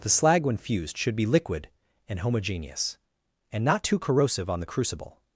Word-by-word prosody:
The 110 - -5
slag 160 - +6
when 125 -6 0
fused 100 -8 -4
should 120 -4 -1
be 110 -1 0
liquid 165 +7 0 0.4
and 95 - -6
homogeneous, 95 - -3 0.5
and 105 - -3
not 210 - +3
too 205 - +2
corrosive 135 - +2
on 90 -1 -2
the 85 - -6
crucible. - - -5
110 Hz, 180 wpm, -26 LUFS, 95-140 Hz, 0.5 s, slag